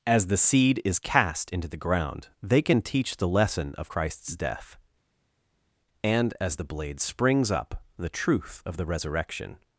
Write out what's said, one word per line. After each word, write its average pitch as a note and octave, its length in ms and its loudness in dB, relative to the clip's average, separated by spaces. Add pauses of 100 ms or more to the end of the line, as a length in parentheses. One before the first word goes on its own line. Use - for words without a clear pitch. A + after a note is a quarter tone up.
As A2+ 200 4
the F#2+ 100 2
seed C3 460 4
is F#2 140 0
cast - 540 0
into E2 180 -4
the E2 80 -8
ground, E2+ 540 -2 (120)
they A#2+ 200 2
can C3+ 200 4
teach - 360 -4
the F2+ 100 0
lesson F2+ 500 0
of - 120 -8
Christ's D#2+ 500 -6
death; - 400 -8 (1300)
and A2+ 360 2
as E2+ 160 -2
the E2+ 100 -6
blade D2 380 -6
springs B2+ 500 2
up, - 320 -4 (140)
the F2 100 -6
truth - 580 -2
of E2+ 120 -6
the F2 80 -4
resurrection. D#2+ 720 -4 (220)